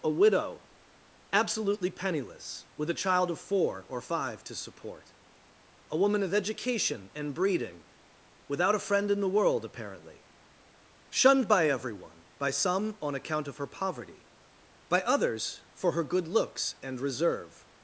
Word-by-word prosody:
A - - +2
widow, 190 +5 +3 0.7
absolutely 205 -4 +2
penniless, 175 -8 -5
with 150 +2 -4
a 170 - +1
child 180 -2 +2
of 170 - -3
four 195 -2 -1
or 125 -2 -6
five 125 -5 -4
to - - -10
support. - - -10 0.8
A 155 - -2
woman 205 +2 +3
of 190 -2 -1
education 210 - 0
and 150 -1 -5
breeding, 170 - -1 0.6
without 175 +8 +3
a 210 - +1
friend 200 0 +1
in 200 0 +2
the 195 - +1
world, 210 - +3
apparently; - - -13 0.9
shunned 265 -2 +6
by 185 -7 +6
everyone, 100 - -5
by 140 -1 0
some 195 +8 +1
on 145 -1 -2
account 155 +2 -3
of 140 - -9
her 140 - -4
poverty, 190 +7 -7 0.6
by - - +4
others 110 0 0
for 175 -2 +1
her 170 0 0
good 175 +2 -1
looks 215 +7 0
and 130 -1 -6
reserve. 140 - -2
175 Hz, 150 wpm, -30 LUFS, 140-200 Hz, 0.9 s, shunned